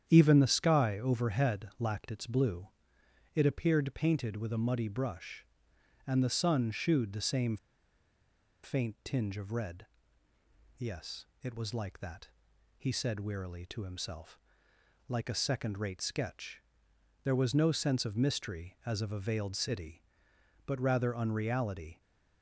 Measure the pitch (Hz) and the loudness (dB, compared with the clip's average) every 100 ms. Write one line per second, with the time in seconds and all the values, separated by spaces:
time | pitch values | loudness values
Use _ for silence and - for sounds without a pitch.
0 | _ 165 151 147 135 - 165 151 117 101 | _ 10 10 8 8 4 4 4 4 0
1 | 131 120 120 98 139 104 101 - 117 104 | 0 0 0 2 0 0 -8 -4 -4 -4
2 | - 110 - 123 131 87 95 _ _ _ | -6 -10 -4 0 0 -2 -12 _ _ _
3 | _ _ _ - 143 - 165 156 139 - | _ _ _ 2 2 2 2 2 0 0
4 | 165 156 117 104 110 113 117 123 110 104 | 2 2 0 -4 -4 0 0 0 -2 -2
5 | 131 87 - - _ _ _ _ _ _ | -4 -6 -14 -16 _ _ _ _ _ _
6 | - 131 127 - 175 147 117 - - 151 | 0 2 2 2 2 2 0 -2 2 2
7 | 110 104 - 131 120 110 _ _ _ _ | 0 -4 -2 0 0 -2 _ _ _ _
8 | _ _ _ _ _ _ - 139 117 - | _ _ _ _ _ _ -4 -2 -2 -6
9 | - 131 104 98 98 117 98 90 - _ | -4 -2 0 -4 -4 -4 -6 -10 -18 _
10 | _ _ _ _ _ _ - _ 120 85 | _ _ _ _ _ _ -20 _ -8 -8
11 | - - - _ 127 120 110 117 98 - | -12 -16 -16 _ -10 -6 -6 -4 -6 -8
12 | 90 82 - _ _ _ _ _ - - | -10 -10 -18 _ _ _ _ _ -4 -2
13 | 127 104 101 101 92 87 87 - 95 90 | -4 -4 -4 -6 -6 -10 -10 -10 -8 -8
14 | - 80 - - _ _ _ _ _ _ | -10 -10 -14 -20 _ _ _ _ _ _
15 | - 120 - 107 - 131 110 101 104 92 | -6 -4 -4 -4 -2 -2 -2 -4 -4 -4
16 | - - 101 - - - _ _ _ _ | -6 -4 -6 -8 -16 -16 _ _ _ _
17 | _ _ 139 131 127 147 160 147 151 131 | _ _ 0 2 2 4 2 2 0 -2
18 | 117 104 139 - - 85 87 _ - 104 | -2 0 0 0 -8 -10 -12 _ -6 -4
19 | 107 104 98 110 101 95 - 104 80 80 | -4 -4 -4 -4 -4 -6 -6 -6 -8 -16
20 | _ _ _ _ _ _ - 139 131 127 | _ _ _ _ _ _ -8 -2 2 2
21 | 120 117 113 110 110 123 113 90 80 - | 0 0 -2 0 -2 -2 -2 -6 -10 -16
22 | _ _ _ _ | _ _ _ _